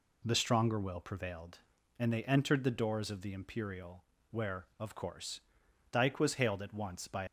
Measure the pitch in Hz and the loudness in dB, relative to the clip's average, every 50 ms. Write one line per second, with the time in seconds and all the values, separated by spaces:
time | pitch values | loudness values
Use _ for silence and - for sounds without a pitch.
0 | _ _ _ _ - 110 117 - - - 127 113 113 113 110 107 98 95 90 87 | _ _ _ _ 0 2 2 2 4 4 4 6 6 4 2 0 -2 -4 -6 -6
1 | - - 104 92 95 90 87 82 85 87 - - _ _ _ _ _ _ _ - | -6 -8 -6 -6 -6 -6 -6 -8 -12 -14 -16 -20 _ _ _ _ _ _ _ 0
2 | 120 117 117 113 - 127 139 139 135 - 156 135 127 139 120 104 117 107 110 110 | 2 2 2 2 2 4 4 4 6 4 2 2 2 0 0 2 0 0 0 -2
3 | 104 - 104 95 90 104 95 95 98 - - 117 107 101 95 90 90 87 90 90 | -2 -4 -6 -6 -6 -6 -6 -8 -10 -6 -4 -4 -4 -4 -6 -8 -10 -12 -16 -16
4 | _ _ _ _ _ _ - 110 110 98 95 90 - _ _ - 110 104 - - | _ _ _ _ _ _ -2 -2 -2 0 -2 -6 -8 _ _ -8 -8 -8 -6 -6
5 | - 87 82 - - - - - _ _ _ _ _ _ _ _ _ _ - 120 | -6 -6 -6 -8 -10 -10 -10 -10 _ _ _ _ _ _ _ _ _ _ 4 4
6 | 123 139 139 - 156 143 - - 131 110 101 95 101 101 107 104 104 92 90 - | 4 4 4 2 2 2 4 4 2 2 2 -2 -6 -8 -6 -6 -6 -6 -6 -10
7 | - - - 98 95 92 | -10 -8 -6 -6 -6 -4